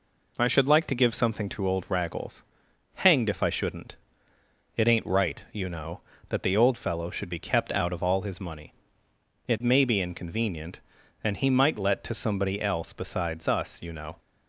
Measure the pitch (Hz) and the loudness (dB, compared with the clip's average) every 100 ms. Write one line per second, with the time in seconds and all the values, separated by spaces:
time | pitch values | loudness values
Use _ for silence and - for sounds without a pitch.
0 | _ _ _ - 123 - 131 151 - 120 | _ _ _ -2 2 4 6 4 4 2
1 | 123 - 117 - 101 - 95 95 - 92 | 2 4 0 0 -4 0 0 0 0 -2
2 | 85 - - - _ _ _ _ _ - | -2 -4 -8 -12 _ _ _ _ _ 2
3 | 185 143 104 95 90 - 92 87 - - | 4 4 2 0 0 0 -2 -4 -14 -18
4 | _ _ _ _ _ _ _ - 113 113 | _ _ _ _ _ _ _ 0 2 2
5 | - 95 90 69 - 107 92 85 78 87 | 2 2 2 -4 -10 -6 -4 -4 -6 -10
6 | _ - - 107 95 98 123 123 98 85 | _ -20 -6 -2 2 4 4 2 -4 -4
7 | 87 - 90 85 - 120 - 101 90 85 | -4 -6 -6 -6 0 0 2 -2 0 0
8 | 90 95 98 90 92 76 76 _ _ _ | 0 0 -2 -6 -8 -10 -14 _ _ _
9 | _ _ _ _ - 110 120 131 127 104 | _ _ _ _ -2 0 4 4 4 2
10 | 90 87 85 104 117 82 82 - _ _ | -2 -4 -6 -2 -2 -4 -8 -10 _ _
11 | _ _ 110 98 135 131 143 117 98 98 | _ _ -4 0 2 4 2 2 0 0
12 | - - 113 101 95 98 104 85 85 - | -2 -2 0 0 0 0 -2 -2 -4 -8
13 | - 98 85 82 - 104 78 - 85 80 | -4 -2 -2 -2 0 0 -2 -8 -8 -8
14 | 78 - _ _ | -10 -12 _ _